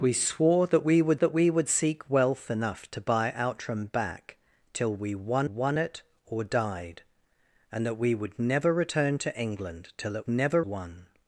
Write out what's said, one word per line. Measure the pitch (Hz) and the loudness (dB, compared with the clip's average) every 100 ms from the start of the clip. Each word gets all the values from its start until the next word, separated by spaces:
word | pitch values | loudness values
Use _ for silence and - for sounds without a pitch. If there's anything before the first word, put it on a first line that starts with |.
"We | 127 | 2
swore | 117 - - 160 175 | 2 -2 2 4 4
that | 180 160 | 4 4
we | 151 165 | 4 4
would | 160 | 4
that | 147 170 | 2 2
we | 160 170 | 4 4
would | 165 156 | 4 0
seek | - 156 156 - | 0 0 -2 0
wealth | 135 127 135 - | 2 2 0 -4
enough | 110 113 95 - | -2 -2 -4 -12
to | - | -8
buy | 101 113 113 120 | 0 2 0 -2
Outram | 123 - - 107 104 | -4 -4 -6 -6 -2
back | 123 101 82 - - _ _ _ | -2 -2 -6 -18 -20 _ _ _
till | - 117 101 | -4 -2 -2
we | 104 | -4
won | 98 101 131 | -4 -2 0
won | 143 104 131 151 | 0 0 0 0
it | 165 - _ _ - | -4 -8 _ _ -8
or | 110 | -6
died, | 104 - 107 92 87 82 _ _ _ _ _ _ _ | 0 0 0 -4 -10 -14 _ _ _ _ _ _ _
and | 113 117 | -4 -2
that | 113 | 0
we | 120 | 0
would | 110 104 - | 0 -2 -2
never | 120 139 170 | 0 2 2
return | 170 165 151 143 143 | 2 0 0 0 0
to | 151 | -2
England | - 113 101 92 82 92 - | -4 -4 -4 -8 -10 -16 -10
till | 107 107 | -6 -4
it | - | -2
never | 120 143 170 | 0 2 2
won. | 101 101 87 87 90 _ | 0 -6 -8 -12 -20 _